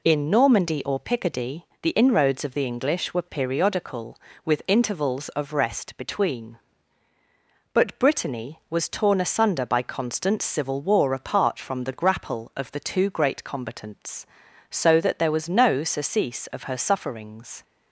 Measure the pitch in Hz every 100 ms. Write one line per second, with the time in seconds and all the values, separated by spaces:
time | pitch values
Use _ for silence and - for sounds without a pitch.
0 | 165 151 147 208 269 226 170 151 - 135
1 | - 240 170 131 120 156 _ _ 165 -
2 | 262 196 139 131 143 147 131 120 131 175
3 | - 180 - - 127 135 196 185 - 123
4 | 113 - - - - 151 - 214 226 170
5 | 143 127 - - 143 151 117 - - -
6 | 123 - 190 123 113 113 _ _ _ _
7 | _ _ _ _ _ _ _ 233 202 _
8 | 269 - 160 120 120 160 _ 165 - -
9 | 208 190 180 - 220 151 123 120 127 -
10 | 123 - 190 214 - - 131 139 156 202
11 | 139 131 - 202 131 - - 127 127 127
12 | 180 185 - 117 113 - 139 147 - 180
13 | 196 180 139 - - 135 123 - 107 104
14 | - - - _ _ - _ - 170 160
15 | 170 - 160 156 160 196 247 135 160 -
16 | 143 220 135 - - 131 - 127 - 196
17 | 147 113 107 110 113 - _ _ _